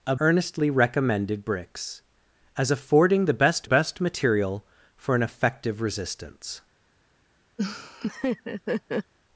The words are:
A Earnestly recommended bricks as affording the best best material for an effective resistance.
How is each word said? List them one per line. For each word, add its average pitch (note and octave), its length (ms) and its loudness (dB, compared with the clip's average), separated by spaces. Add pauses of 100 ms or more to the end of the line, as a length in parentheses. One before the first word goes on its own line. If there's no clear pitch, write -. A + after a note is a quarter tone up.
A C3+ 140 0
Earnestly D#3+ 500 2
recommended A#2+ 720 0
bricks - 580 -8 (560)
as C3+ 140 0
affording F3+ 540 4
the D3+ 80 2
best - 360 0
best D3 380 0
material G#2+ 640 0 (300)
for B2+ 220 -2
an A#2+ 60 2
effective A2+ 580 -2
resistance. F#2+ 800 -8 (2750)